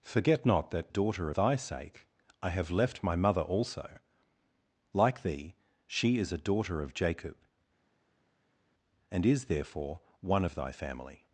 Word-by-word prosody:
Forget 160 -2 +3
not 95 -10 +4
that, 85 -1 -5
daughter 100 -4 -1
thy 130 - +3
sake, 130 -1 -8 0.4
I - - 0
have 90 -1 -3
left 115 +8 +1
my 85 - +1
mother 95 +2 +4
also; - - -3 0.9
like - - +4
thee, 75 +6 -5 0.3
she 120 +1 +3
is 95 -3 -2
a - - -1
daughter 95 -1 -1
of 70 -3 -8
Jacob, - - -2 1.7
and 90 +3 0
is, 130 +1 +5
therefore, 75 - -4 0.2
one 95 0 +2
of 85 - -2
thy - - -5
family. 65 0 -10
90 Hz, 145 wpm, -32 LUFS, 80-110 Hz, 1.7 s, is